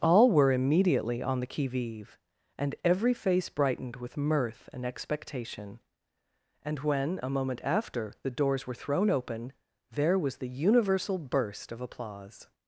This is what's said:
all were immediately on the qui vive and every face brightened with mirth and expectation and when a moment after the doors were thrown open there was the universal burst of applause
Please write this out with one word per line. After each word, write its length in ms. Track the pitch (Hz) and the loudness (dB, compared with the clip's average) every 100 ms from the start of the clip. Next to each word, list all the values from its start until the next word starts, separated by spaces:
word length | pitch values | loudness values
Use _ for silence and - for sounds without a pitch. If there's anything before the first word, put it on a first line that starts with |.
all 300 | 160 180 247 | 6 6 8
were 200 | 160 135 | 6 4
immediately 680 | 127 131 160 190 131 117 120 | 4 4 4 4 2 0 -2
on 180 | 120 131 | -2 -2
the 80 | 123 | -2
qui 200 | - 135 | -4 -2
vive 500 | 127 120 110 101 - _ _ _ - | -2 -4 -8 -12 -20 _ _ _ -4
and 180 | 143 - | -4 0
every 300 | 170 185 240 | 0 2 2
face 360 | 247 190 180 - | 2 2 0 0
brightened 480 | - 139 - 131 123 | 0 0 0 -6 -8
with 200 | 123 - | -8 -2
mirth 520 | 147 156 120 - - | 0 0 0 -6 -12
and 120 | 127 | -6
expectation 960 | 123 123 - 151 - 131 117 - 101 107 _ _ _ _ _ _ _ _ | -6 -6 -6 -6 -4 -8 -8 -10 -10 -12 _ _ _ _ _ _ _ _
and 160 | 151 147 | -6 -2
when 400 | 147 139 143 185 | 0 0 0 -2
a 80 | 131 | -2
moment 320 | 135 131 123 | -2 -2 -2
after 500 | - 185 - 123 107 - | 0 -2 -2 -6 -6 -6
the 80 | 135 | -6
doors 340 | 123 139 135 | 0 0 0
were 100 | - | -4
thrown 340 | 123 - 147 208 | -8 -2 0 2
open 440 | 143 - 113 123 - _ _ _ | 0 -2 -6 -8 -12 _ _ _
there 280 | 123 151 190 | -2 2 2
was 180 | 147 - | 0 -4
the 120 | 127 | -8
universal 680 | 127 170 240 196 190 - 185 | 0 4 4 4 0 0 -6
burst 520 | 139 143 107 101 - | 0 0 0 -6 -12
of 100 | 117 | -8
applause 680 | 123 - 113 101 101 - - _ | -8 -8 -8 -8 -12 -16 -20 _